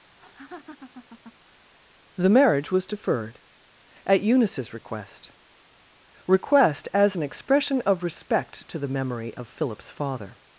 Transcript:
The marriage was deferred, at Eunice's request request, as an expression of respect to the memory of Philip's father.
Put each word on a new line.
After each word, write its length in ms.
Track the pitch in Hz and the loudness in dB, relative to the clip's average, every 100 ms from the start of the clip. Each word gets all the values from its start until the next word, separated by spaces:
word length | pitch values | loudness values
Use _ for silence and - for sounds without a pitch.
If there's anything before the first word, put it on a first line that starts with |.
| _ _ - - 277 349 302 285 262 254 _ 226 226 _ _ _ _ _ _ _ _ - | _ _ -20 -20 -18 -16 -16 -18 -18 -20 _ -20 -20 _ _ _ _ _ _ _ _ 0
The 140 | 185 | 6
marriage 400 | 226 269 143 147 | 6 6 4 2
was 160 | 185 - | -2 -2
deferred, 540 | 202 - 127 110 - _ _ _ _ _ - - | -6 -2 -2 -2 -12 _ _ _ _ _ -12 0
at 160 | 196 | 2
Eunice's 500 | 208 254 226 - 120 | 4 4 2 -2 -8
request 600 | 117 - 110 104 - - _ _ _ _ _ _ _ _ - | -12 -10 -10 -10 -18 -20 _ _ _ _ _ _ _ _ -14
request, 640 | - 185 - 277 185 147 - | 0 0 4 4 4 0 -4
as 240 | 196 202 | 2 2
an 60 | 190 | 2
expression 640 | 143 - - 277 - 269 | -6 -8 0 0 2 -2
of 200 | 220 180 | 0 0
respect 640 | 175 - - 165 127 - - | -2 -8 -2 -2 -2 -16 -12
to 100 | 160 | -8
the 80 | 135 | -4
memory 480 | 135 131 120 113 | -4 -4 -6 -8
of 140 | - 120 | -10 -14
Philip's 420 | - 139 107 - | -6 -6 -6 -14
father. 460 | - 139 131 98 - _ | -6 -6 -4 -10 -16 _